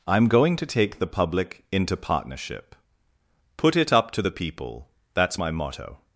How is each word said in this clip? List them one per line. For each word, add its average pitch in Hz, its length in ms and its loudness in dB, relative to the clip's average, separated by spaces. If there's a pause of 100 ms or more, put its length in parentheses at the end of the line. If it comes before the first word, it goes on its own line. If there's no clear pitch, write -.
I'm 107 200 4
going 123 280 4
to 160 100 -6
take 107 320 0
the 95 80 -2
public 90 640 -2
into 95 240 0
partnership. - 800 -6 (800)
Put 160 200 2
it 160 180 2
up 113 180 4
to 107 120 -2
the 95 100 0
people 62 560 -8 (260)
that's 92 280 0
my 85 100 -2
motto." 78 520 -8 (140)